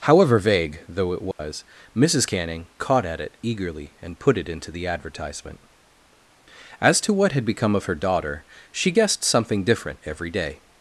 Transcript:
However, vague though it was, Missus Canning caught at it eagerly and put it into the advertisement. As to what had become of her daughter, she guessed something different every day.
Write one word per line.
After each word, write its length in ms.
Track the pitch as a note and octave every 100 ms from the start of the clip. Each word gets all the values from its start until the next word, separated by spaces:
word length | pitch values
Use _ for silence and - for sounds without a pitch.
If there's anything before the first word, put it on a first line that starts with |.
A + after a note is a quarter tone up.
However, 380 | - E3 E3 A2+
vague 420 | G2+ F#2+ D#2+ D#2+ -
though 240 | F2+ F2+
it 80 | F2+
was, 420 | F#2+ - D#2 - - - -
Missus 320 | A2 D#3 D3+
Canning 460 | - F#2+ E2 E2 E2+ _
caught 260 | - C3
at 140 | F#2+ D#2
it 180 | D2+ _
eagerly 520 | A#2 A2 F2+ D2+ D2+ _
and 180 | F2 E2+
put 200 | - G#2+
it 100 | D#2+
into 220 | E2 -
the 160 | E2 F2
advertisement. 720 | E2+ D#2+ - D2+ - - - _ _ _ _ _ _ _ _ _ - - -
As 200 | C3 F3+
to 120 | -
what 200 | G3 F3+
had 120 | C#3
become 300 | A2+ G2 G#2+
of 120 | G2+ -
her 80 |
daughter, 500 | E2 F#2+ F2 D2+ D2 - - -
she 220 | - G3
guessed 340 | F3 G#3 -
something 400 | - A#2+ A2 G#2
different 340 | F#2+ G#2+ - C#2+
every 260 | E2 D#2 E2+
day. 300 | F#2 D#2 - _ _